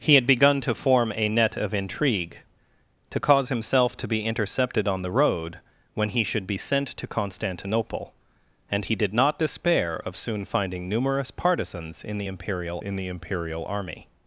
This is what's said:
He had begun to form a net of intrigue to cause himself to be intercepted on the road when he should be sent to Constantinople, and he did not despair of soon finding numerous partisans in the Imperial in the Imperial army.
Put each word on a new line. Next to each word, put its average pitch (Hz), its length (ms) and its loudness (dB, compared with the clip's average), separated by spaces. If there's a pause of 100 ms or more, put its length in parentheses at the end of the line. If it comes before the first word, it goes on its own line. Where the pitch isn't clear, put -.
He 151 120 8
had 127 100 6
begun 139 360 4
to 127 120 -2
form 120 420 2
a 110 140 0
net 110 260 2
of 107 200 -2
intrigue 98 640 -2 (720)
to - 80 -2
cause 139 300 4
himself 123 480 2
to - 100 -4
be 110 180 0
intercepted 113 640 0
on 95 160 0
the 92 80 -2
road 92 480 0 (340)
when 107 160 0
he 110 140 0
should 98 240 -4
be 101 100 -2
sent 139 300 0
to - 180 -10
Constantinople, 98 1080 -4 (520)
and 101 180 0
he 117 100 0
did 98 180 0
not 131 240 2
despair 120 600 0
of - 180 -8
soon 107 280 -2
finding 92 460 -2
numerous 131 400 0
partisans 90 760 -2
in 104 140 -6
the 101 120 -4
Imperial 90 540 -4
in 101 140 -4
the 95 120 -4
Imperial 85 560 -4
army. - 440 -6 (180)